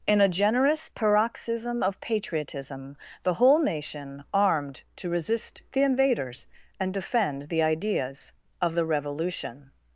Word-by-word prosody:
In 210 0 +5
a 200 -1 +6
generous 255 - +2
paroxysm 230 +2 +1
of 190 0 -1
patriotism, 140 - -4 0.2
the 180 -1 0
whole 260 - +6
nation 145 - -3
armed 160 -9 +1
to 175 - -5
resist 175 +7 +1
the 270 +1 +3
invaders 255 - +1 0.3
and 190 -1 -1
defend 185 - -1
the 165 -1 +1
ideas 155 -4 0 0.3
of 170 -2 0
the 170 0 +1
Revolution. 145 -3 -3
180 Hz, 125 wpm, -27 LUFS, 145-225 Hz, 0.3 s, a